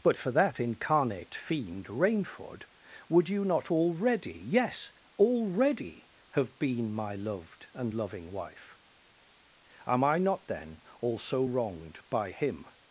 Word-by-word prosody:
But - - +6
for - - -2
that - - +4
incarnate 120 - 0
fiend 95 - -4
Rainford, 185 - -1 0.4
would 175 +2 +5
you 200 0 0
not 175 -2 +1
already, 175 +9 +1
yes, 245 -1 +1 0.3
already 235 +4 +2 0.2
have - - 0
been 120 -7 -1
my 105 -2 -4
loved 100 -4 -8
and 120 -4 -4
loving 95 -6 -5
wife? 100 - -10 1.1
Am 125 +2 +4
I 150 +3 +5
not, 190 0 +1
then, 80 0 -8 0.2
also 120 +3 0
wronged 110 -12 -3
by - - 0
him? - - -3
130 Hz, 125 wpm, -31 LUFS, -, 1.1 s, But